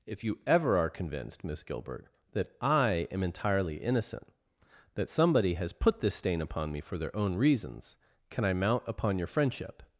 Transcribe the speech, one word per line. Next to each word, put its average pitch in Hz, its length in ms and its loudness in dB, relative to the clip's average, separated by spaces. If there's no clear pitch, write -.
"If 107 200 -10
you 110 240 -2
ever 147 300 4
are 82 120 4
convinced, 71 540 -6
Miss 76 200 -6
Gilbert, 62 440 -8
that 98 280 -2
I 120 500 2
am 95 120 -2
entirely 92 540 0
innocent, - 520 -2
that 104 160 -2
somebody 127 460 4
has 85 180 -4
put - 280 2
this - 140 0
stain 85 280 0
upon 78 300 -4
me 73 100 -4
for - 160 -8
their 78 180 -6
own 101 200 0
reasons, 104 640 0
can 117 140 -2
I 95 100 2
mount 101 340 2
upon 104 300 0
your 87 100 -2
friendship?" - 560 -2